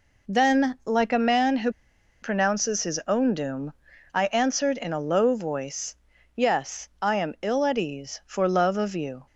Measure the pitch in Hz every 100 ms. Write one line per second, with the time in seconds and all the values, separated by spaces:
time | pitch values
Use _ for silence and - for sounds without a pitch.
0 | _ _ - 202 269 269 269 254 - 226
1 | 226 240 233 247 262 269 233 - _ _
2 | _ _ - 202 196 208 - 208 180 160
3 | - 220 262 165 139 135 143 - _ -
4 | - 185 196 226 262 - 285 269 170 156
5 | 147 180 233 240 165 143 135 - - -
6 | _ _ _ - 240 160 139 - - _
7 | 202 214 160 - 196 254 285 247 156 139
8 | 139 - _ - 185 185 180 202 208 185
9 | 143 127 135